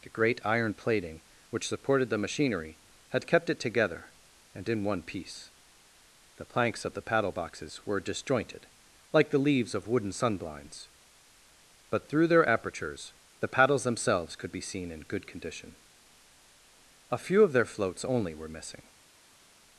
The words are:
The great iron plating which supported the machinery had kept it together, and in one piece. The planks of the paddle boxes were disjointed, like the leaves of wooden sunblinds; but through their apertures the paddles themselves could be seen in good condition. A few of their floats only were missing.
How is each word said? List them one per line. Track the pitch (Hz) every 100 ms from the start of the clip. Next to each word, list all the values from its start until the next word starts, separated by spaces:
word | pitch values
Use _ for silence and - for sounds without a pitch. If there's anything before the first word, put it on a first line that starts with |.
The | -
great | - 113 120
iron | 104 113 113
plating | 95 - 110 85 80 - - -
which | 113 -
supported | 107 - 135 123
the | 110
machinery | 98 - 143 92 80 - - - -
had | 127 -
kept | 170 170
it | 156
together, | 123 117 104 78 - - - - -
and | 101 95
in | 110
one | 101 95
piece. | - 98 78 - - - - - - - - - - -
The |
planks | - - 117 -
of | 98
the | -
paddle | - 113 101
boxes | 87 80 - 78 -
were | - 98
disjointed, | 90 92 - 127 92 - - - - - -
like | 156 151
the | 143
leaves | 143 135 113
of | 104 98
wooden | 120 101
sunblinds; | 90 123 95 87 73 71 - - - - - - - - - - - -
but | 107 -
through | 147
their | 165 165 151
apertures | 113 98 - 80 71 - - - -
the | 113
paddles | 131 131 139
themselves | 123 113 - 95 80 -
could | 90
be | 92
seen | - 98 87
in | 80
good | 76 101 -
condition. | 85 82 - - - - - - - - - - - - - - - -
A | -
few | - 190
of | 202
their | 127 104
floats | - 95 87
only | - 123 92
were | 78 80
missing. | 80 - - - - - - - - - - -